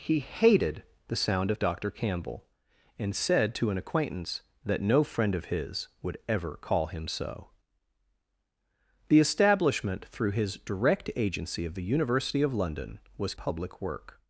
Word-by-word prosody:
He 160 -1 +1
hated 195 - +4 0.3
the - - -2
sound 95 +2 +1
of 105 - 0
Doctor 85 +4 -1
Campbell, 95 -7 -5 0.5
and 100 -1 -3
said 110 - +3
to 115 - +1
an 95 - -1
acquaintance 95 - -3 0.2
that - - -1
no 115 +10 +5
friend 110 -9 0
of 85 - -7
his - - -3
would - - -5
ever - - -2
call 80 - 0
him 80 -1 -8
so." - - -6 1.6
The 155 - +10
establishment 155 - +4
through 105 -4 -2
his 100 -2 -1
direct 105 - 0
agency 100 -6 -2
of 80 - -6
the 95 0 -7
University 135 - +1
of 145 -2 +2
London 90 -8 -4 0.2
was - - -3
Public - - -6
work. - - -8
105 Hz, 150 wpm, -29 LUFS, 95-145 Hz, 1.6 s, The